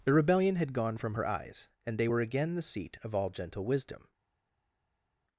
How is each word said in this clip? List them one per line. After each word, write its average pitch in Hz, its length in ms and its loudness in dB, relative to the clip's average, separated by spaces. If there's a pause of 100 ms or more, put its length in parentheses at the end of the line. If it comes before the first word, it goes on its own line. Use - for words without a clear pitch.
The 139 100 4
rebellion 185 420 6
had 156 180 0
gone 113 240 0
from 110 200 -4
her 113 120 -2
eyes, - 440 -6 (160)
and 113 120 -4
they 117 120 2
were 117 140 2
again 135 360 -2
the 170 60 -4
seat - 420 -8
of 110 100 -6
all 98 160 0
gentle 92 340 -6
wisdom. 131 440 -4 (1300)